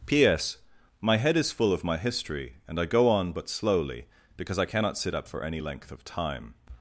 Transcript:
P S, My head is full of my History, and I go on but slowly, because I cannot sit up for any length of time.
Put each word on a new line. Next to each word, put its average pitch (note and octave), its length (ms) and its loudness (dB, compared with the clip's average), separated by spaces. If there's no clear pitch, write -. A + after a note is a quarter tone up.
P C#3+ 180 6
S, F2 320 2
My A2 180 2
head D3+ 200 2
is D#3 140 0
full A2 200 2
of E2+ 120 0
my E2+ 120 0
History, D2+ 720 -6
and D#2+ 120 -6
I F2 60 0
go A#2+ 220 4
on F#2+ 260 2
but E2 180 -8
slowly, D2+ 560 0
because F2+ 220 -6
I F#2 80 2
cannot G#2+ 320 -2
sit F2+ 160 -4
up D#2 160 -6
for - 160 -8
any D#2+ 160 -4
length D2+ 340 -8
of - 140 -16
time. C2 480 -6